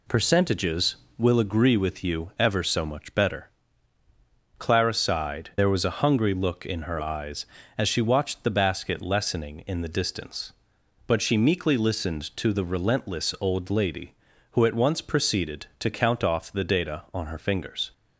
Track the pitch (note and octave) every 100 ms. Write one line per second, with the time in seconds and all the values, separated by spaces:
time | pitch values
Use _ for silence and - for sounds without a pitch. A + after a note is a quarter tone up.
0 | _ A#2 - E3+ F3+ F#2+ F2 E2 - -
1 | _ - A#2 A#2+ G#2 G#2+ B2+ A2 F#2 -
2 | F#2 E2 E2+ - A2+ F#2+ E2 F2+ D#2+ D2+
3 | - - G2+ - - _ _ _ _ _
4 | _ _ _ _ _ _ - A#2 A2+ A2
5 | - E2 D2 D2 - - G2+ F#2+ F2+ -
6 | D3 C3+ A2 F#2 F#2 - - F2 D#2+ D#2+
7 | D#2 D2+ D2 D2 - - - - G#2+ -
8 | A2 B2+ - - A#2 G2+ F#2+ F#2 - F2
9 | F2+ G2+ - E2+ D2 D2+ - F2+ E2 F2+
10 | F2+ - - - - _ _ _ _ _
11 | - A2+ - A2 A#2+ F3+ D#3+ C3 A2 G#2
12 | F#2 D#2 D2 - A#2 G2+ F2 F2+ F#2+ B2+
13 | - E2 - - G2 F#2 F2 G#2 F#2+ D#2
14 | - _ _ _ _ - A#2 A2+ C3 D#3+
15 | - D3 - G2+ D#2 D2+ - _ A#2 -
16 | A#2 A#2+ F#2 E2 - G2+ F2 F#2 D#2 D#2
17 | - F#2 D#2 E2 - G2 D#2 - - _
18 | _